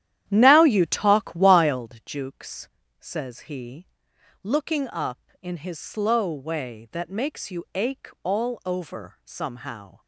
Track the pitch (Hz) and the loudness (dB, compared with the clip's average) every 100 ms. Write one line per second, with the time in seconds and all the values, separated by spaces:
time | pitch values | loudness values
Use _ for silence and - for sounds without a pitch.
0 | _ _ _ 202 262 302 330 208 170 - | _ _ _ 6 8 8 6 4 0 2
1 | 208 208 - 165 190 180 160 127 117 117 | 4 4 2 2 6 6 4 -2 -8 -16
2 | - 143 135 _ - - - _ _ _ | -10 -8 -8 _ -16 -16 -18 _ _ _
3 | - 165 131 120 - 139 120 139 - _ | -8 -8 -8 -12 -10 -10 -8 -12 -18 _
4 | _ _ _ _ 196 294 - 311 269 170 | _ _ _ _ -2 -2 0 -4 -2 -4
5 | 143 123 _ _ 180 170 170 165 - - | -4 -6 _ _ -10 -8 -8 -10 -10 -4
6 | 208 233 190 147 139 160 127 110 113 170 | 0 0 0 -6 -6 -6 -6 -10 -10 -8
7 | 170 196 294 - - 175 - 185 240 269 | -6 -4 -6 -6 -8 -8 -8 -4 -4 -4
8 | - _ 175 202 240 240 185 180 165 113 | -16 _ -4 -2 -2 -6 -6 -6 -6 -12
9 | 90 _ _ - 156 120 139 113 98 - | -12 _ _ -8 -8 -6 -10 -12 -14 -20